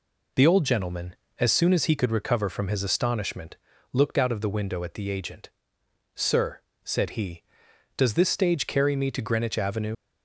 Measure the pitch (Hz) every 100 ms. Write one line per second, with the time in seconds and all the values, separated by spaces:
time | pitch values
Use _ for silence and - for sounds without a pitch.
0 | _ _ _ - 143 190 139 117 92 87
1 | 87 - _ _ 120 - 175 180 - 151
2 | 123 110 - 117 101 - 98 104 98 -
3 | 120 117 107 92 82 - _ _ _ 127
4 | 143 - 127 110 107 104 101 90 87 -
5 | 98 98 - - - _ _ _ _ _
6 | _ - - 120 87 - _ _ - -
7 | 98 - 98 85 _ _ _ _ _ -
8 | 127 107 185 - 180 165 - 139 143 139
9 | 135 131 113 113 117 - 98 107 107 110
10 | _ _